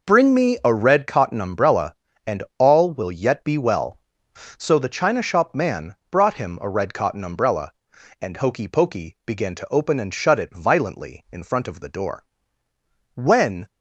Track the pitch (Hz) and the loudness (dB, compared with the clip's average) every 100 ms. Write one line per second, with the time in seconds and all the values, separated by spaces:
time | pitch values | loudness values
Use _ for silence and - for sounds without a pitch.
0 | - 220 269 254 247 247 120 113 117 143 | 4 6 6 4 2 2 2 4 4 4
1 | 139 143 131 117 92 90 147 104 76 _ | 2 0 2 0 -6 0 2 2 -2 _
2 | _ _ - 101 - _ 131 151 175 135 | _ _ -8 -8 -10 _ 4 6 4 -2
3 | 90 87 107 143 - 151 120 90 62 - | -6 -2 0 0 -2 0 0 0 -2 -10
4 | _ _ _ - - - - 151 127 - | _ _ _ -20 -20 -14 2 2 2 -2
5 | 185 240 - 180 165 127 170 90 80 - | -2 -2 0 0 0 -2 -2 -4 -10 -16
6 | _ 185 208 - 95 87 101 101 98 - | _ 2 2 0 -8 -8 -4 -2 -4 -4
7 | 101 101 92 87 127 87 73 _ _ _ | -4 -4 -10 -2 0 0 -6 _ _ _
8 | - _ 95 85 131 - 101 151 170 98 | -20 _ -10 -4 -4 -4 -4 0 0 -2
9 | 80 _ - 104 98 85 - 143 151 139 | -12 _ -10 -4 -4 -6 -4 -2 -2 -4
10 | 98 - 160 147 85 90 87 165 101 - | -4 -2 0 0 -2 -4 0 2 0 -8
11 | 69 - _ 90 85 127 123 85 73 92 | -16 -16 _ -16 -6 -6 -6 -12 -12 -8
12 | 95 - _ _ _ _ _ _ _ _ | -8 -8 _ _ _ _ _ _ _ _
13 | _ - 127 240 147 90 101 _ | _ -4 2 4 2 -2 -12 _